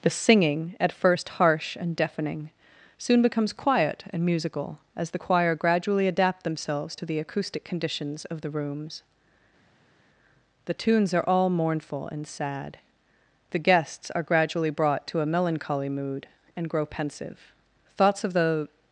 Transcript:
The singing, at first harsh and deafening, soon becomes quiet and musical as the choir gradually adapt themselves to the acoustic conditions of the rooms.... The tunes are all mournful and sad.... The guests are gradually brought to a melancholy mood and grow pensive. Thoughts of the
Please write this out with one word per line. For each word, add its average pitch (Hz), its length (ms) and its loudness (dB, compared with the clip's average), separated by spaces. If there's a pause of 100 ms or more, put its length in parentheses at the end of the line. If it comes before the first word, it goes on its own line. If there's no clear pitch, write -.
The - 80 2
singing, 165 680 2
at 175 120 2
first - 380 0
harsh 160 480 2
and 170 180 -4
deafening, 156 560 -4 (480)
soon 240 240 4
becomes 233 300 2
quiet 208 600 0
and 170 120 -2
musical 160 560 -2 (160)
as 170 140 -4
the - 80 -6
choir 175 400 2
gradually 180 500 2
adapt 185 380 0
themselves 156 520 -4
to - 120 -10
the 160 120 -2
acoustic - 460 -4
conditions 156 640 -6
of 156 160 -8
the 151 80 -6
rooms.... 147 520 -6 (1600)
The 175 80 -4
tunes 214 400 2
are 175 140 2
all 185 220 4
mournful 160 600 -2
and 151 160 -8
sad.... 143 500 -6 (760)
The 180 80 -2
guests 165 560 2
are 170 80 -2
gradually 160 480 2
brought 147 380 0
to 165 120 0
a 151 60 2
melancholy 156 600 0
mood 139 360 -4 (320)
and 170 120 -4
grow 151 180 0
pensive. - 680 -8 (440)
Thoughts 196 280 4
of 185 80 -4
the 160 360 2 (220)